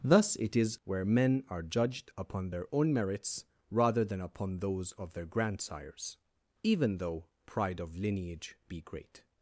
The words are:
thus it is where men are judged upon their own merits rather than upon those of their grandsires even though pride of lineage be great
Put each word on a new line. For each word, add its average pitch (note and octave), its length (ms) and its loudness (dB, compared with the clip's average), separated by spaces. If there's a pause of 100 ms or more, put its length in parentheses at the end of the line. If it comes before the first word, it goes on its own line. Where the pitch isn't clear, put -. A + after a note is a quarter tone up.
thus G3 340 6
it A2 180 -2
is A2+ 300 4
where F#2+ 200 -2
men C3 440 4
are E2+ 140 -6
judged A#2 540 -2
upon F#2 340 -6
their F2 220 -6
own D3+ 220 2
merits G2+ 520 -2 (260)
rather A2+ 340 4
than G2+ 160 -4
upon F#2 380 -6
those F#2+ 340 -2
of F2+ 220 -12
their E2+ 100 -8
grandsires E2+ 920 -6 (460)
even D3 360 2
though E2 280 -4 (200)
pride F#2 340 -4
of E2+ 160 -8
lineage F#2 600 -4 (120)
be E2+ 120 -10
great - 440 -14 (160)